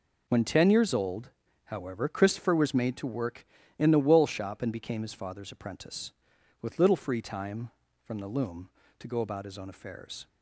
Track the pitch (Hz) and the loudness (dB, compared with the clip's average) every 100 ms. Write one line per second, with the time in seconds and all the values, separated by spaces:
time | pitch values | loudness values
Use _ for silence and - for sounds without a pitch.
0 | _ _ _ 120 110 156 185 220 220 117 | _ _ _ 0 4 4 6 6 4 0
1 | 95 95 123 _ _ _ _ 104 90 95 | -2 -6 -12 _ _ _ _ -10 -8 -6
2 | 139 - 190 - - 165 147 127 123 127 | -6 4 4 4 0 2 2 2 0 -4
3 | 139 113 117 - _ _ _ - 156 151 | -8 -6 -6 -8 _ _ _ 0 4 4
4 | 135 165 143 - 101 107 117 113 - 110 | 6 6 6 -2 -6 -4 -4 -4 -6 -6
5 | 110 - 95 92 98 - 101 87 - - | -6 -8 -10 -10 -14 -12 -14 -12 -14 -14
6 | - _ _ _ _ _ 117 - 185 190 | -14 _ _ _ _ _ -8 2 4 4
7 | - 120 - 98 101 107 120 _ _ _ | 0 -4 -4 -8 -8 -8 -10 _ _ _
8 | _ 107 98 127 110 85 92 _ _ _ | _ -8 -6 -4 -4 -8 -16 _ _ _
9 | 123 120 107 101 101 98 95 - 101 - | -8 -6 -4 -6 -10 -12 -14 -14 -14 -14
10 | - - - _ | -14 -16 -18 _